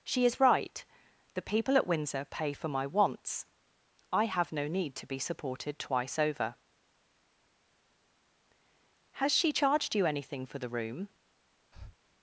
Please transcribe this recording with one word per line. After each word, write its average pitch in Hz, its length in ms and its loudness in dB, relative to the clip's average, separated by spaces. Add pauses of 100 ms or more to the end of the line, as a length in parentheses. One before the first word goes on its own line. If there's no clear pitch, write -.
She 247 220 2
is 240 140 2
right: 240 440 4 (520)
the 180 80 -2
people 254 340 2
at - 80 4
Windsor 151 400 -2
pay 151 280 -4
for - 140 -6
my 139 200 -2
wants. 156 580 0 (680)
I 208 140 2
have 180 260 0
no 147 160 -2
need 160 280 -2
to - 120 -10
be 135 120 -6
supported 135 600 -6
twice 127 380 -2
over. 143 380 0 (2500)
Has 285 160 2
she 302 220 2
charged 285 440 2
you 196 100 4
anything 143 400 -2
for 131 140 -10
the 123 100 -4
room? 120 400 -4 (1120)